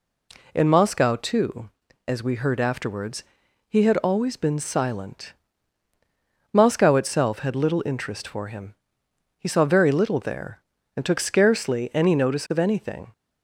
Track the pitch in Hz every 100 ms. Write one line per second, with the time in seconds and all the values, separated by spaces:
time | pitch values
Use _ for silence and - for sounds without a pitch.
0 | _ _ _ - _ - 156 160 202 -
1 | 123 117 - 233 139 - 110 _ _ _
2 | - 123 120 117 135 123 123 127 120 101
3 | 107 - _ _ _ _ _ 214 214 220
4 | 185 196 247 - 156 147 - 151 127 104
5 | 98 - - _ _ _ _ _ _ _
6 | _ _ _ _ _ 202 226 - 175 135
7 | 127 160 123 107 139 127 156 170 - 131
8 | - 104 - 104 104 107 98 _ _ _
9 | _ _ _ _ 175 175 147 185 160 143
10 | - 151 - 65 101 107 _ _ _ -
11 | 139 170 - - 208 220 - 120 110 151
12 | 175 151 131 143 - 160 185 214 - -
13 | 120 _ _ _